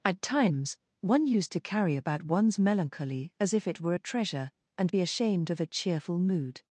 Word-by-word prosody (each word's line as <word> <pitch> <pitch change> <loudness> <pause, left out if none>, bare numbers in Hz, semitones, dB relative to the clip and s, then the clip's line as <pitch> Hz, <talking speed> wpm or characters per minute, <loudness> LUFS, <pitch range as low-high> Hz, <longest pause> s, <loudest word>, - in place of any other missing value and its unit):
At 190 -1 +1
times, 175 - +1 0.2
one 270 +10 +4
used 205 - +2
to 175 - -2
carry 195 -5 0
about 150 +4 -3
one's 195 +6 +3
melancholy 155 -6 0
as 205 -1 +1
if 215 -4 +1
it 170 -1 -5
were 170 +1 0
a 175 - +1
treasure, 150 - -3 0.2
and 185 -3 0
be 195 - +2
ashamed 180 -2 +1
of 170 0 -2
a 165 - 0
cheerful 170 0 -2
mood. 175 -9 -1
180 Hz, 195 wpm, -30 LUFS, 155-205 Hz, 0.2 s, one